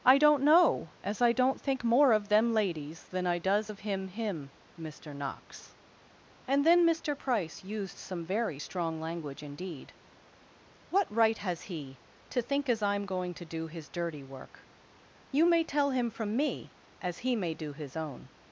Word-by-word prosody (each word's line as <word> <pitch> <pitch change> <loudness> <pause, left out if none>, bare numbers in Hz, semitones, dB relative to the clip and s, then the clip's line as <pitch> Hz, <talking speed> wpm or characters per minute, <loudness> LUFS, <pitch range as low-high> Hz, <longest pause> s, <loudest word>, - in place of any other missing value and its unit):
I 260 +2 +8
don't 300 -1 +6
know 305 - +5
as 205 +4 -3
I 240 -1 +6
don't 255 +2 +2
think 270 -3 -1
more 245 +3 +6
of 215 -2 +2
them 220 +3 +4
ladies 165 -7 -2
than 180 -1 -2
I 175 0 +2
does 200 +4 +1
of 210 -2 -8
him. 195 -2 -2
him, 185 -9 -4 0.2
Mister 155 -2 -9
Knox." 140 -1 -8 0.7
And 280 +2 +3
then 345 +1 +7
Mister 320 -3 +1
Price 210 - -2
used 200 -1 -5
some 175 -3 -6
very 190 -5 -1
strong 165 0 -3
language 160 -3 -5
indeed. 150 +1 -8 1.0
"What 390 +1 +2
right 225 0 +3
has 180 -5 -3
he 135 -5 -7 0.3
to 245 - 0
think 280 +3 -1
as 230 -3 +1
I'm 200 0 +1
going 180 -2 -3
to 175 - -9
do 160 0 -5
his 160 -2 -9
dirty 170 -4 -4
work? 135 -1 -13 0.6
You 305 +5 +4
may 335 -1 +5
tell 285 -2 +1
him 250 -2 +1
from 220 -1 -3
me 295 +4 -1 0.3
as 180 -1 -4
he 255 0 +1
may 180 -7 -1
do 155 -2 -6
his 140 -3 -9
own." 155 -5 -6
200 Hz, 180 wpm, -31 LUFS, 165-250 Hz, 1.0 s, I